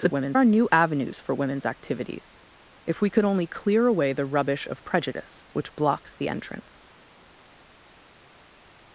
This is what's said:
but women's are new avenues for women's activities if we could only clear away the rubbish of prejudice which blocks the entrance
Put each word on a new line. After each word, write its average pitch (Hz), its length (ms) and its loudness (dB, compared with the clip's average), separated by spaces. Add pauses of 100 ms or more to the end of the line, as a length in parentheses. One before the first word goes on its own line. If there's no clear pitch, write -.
but - 120 2
women's 139 300 0
are 269 80 6
new 220 260 4
avenues 151 520 2
for 143 120 -2
women's 139 300 -2
activities - 760 -8 (440)
if - 140 -4
we 208 80 2
could 202 160 2
only 196 220 2
clear 214 400 0
away 165 260 2
the 139 140 -2
rubbish 139 400 0
of - 180 -10
prejudice - 680 -4
which - 200 -4
blocks 147 440 -2
the - 120 -6
entrance - 600 -10 (2000)